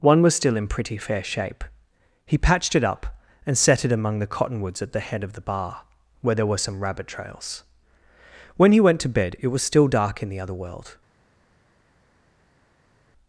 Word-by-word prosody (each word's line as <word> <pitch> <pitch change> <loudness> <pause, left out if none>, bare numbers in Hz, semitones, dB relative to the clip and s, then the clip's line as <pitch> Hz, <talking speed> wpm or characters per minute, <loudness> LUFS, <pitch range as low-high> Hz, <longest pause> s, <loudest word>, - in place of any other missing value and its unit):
One 155 +2 +7
was 170 -2 +7
still 140 -8 +2
in 105 -1 -4
pretty - - -6
fair - - -5
shape. - - -6 0.6
He - - +1
patched - - +2
it - - +4
up - - -3 0.3
and 140 - -1
set 125 +3 +5
it 130 - 0
among 110 -2 -1
the 105 -1 -3
cottonwoods 100 -4 -5
at 100 - -8
the 110 - -2
head 110 -1 -7
of 100 0 -9
the 115 - -15
bar, 95 -3 -7 0.4
where 115 -3 +1
there 110 -1 0
were 105 -1 -1
some 100 -1 -3
rabbit 95 -2 -6
trails. - - -11 0.9
When 190 +4 +8
he 220 - +8
went 170 -5 +5
to 140 - -2
bed 100 -6 -1
it 130 - -3
was 130 0 -1
still 150 +1 +5
dark 105 -6 -1
in 105 - -6
the 95 0 -9
other 95 0 -9
world. 90 -1 -13
110 Hz, 190 wpm, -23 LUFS, 100-135 Hz, 0.9 s, When